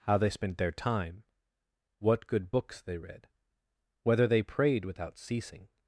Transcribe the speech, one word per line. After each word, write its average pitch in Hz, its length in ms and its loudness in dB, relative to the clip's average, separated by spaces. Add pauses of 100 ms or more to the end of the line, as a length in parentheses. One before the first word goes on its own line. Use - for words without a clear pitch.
How 104 120 4
they 101 140 4
spent 95 260 -6
their 87 140 0
time, 92 540 -4 (720)
what 110 260 2
good 98 260 -4
books - 320 -4
they 87 180 -8
read? - 280 -18 (760)
Whether 117 260 4
they 110 140 6
prayed 135 420 0
without 92 340 -8
ceasing?" 104 500 -8 (180)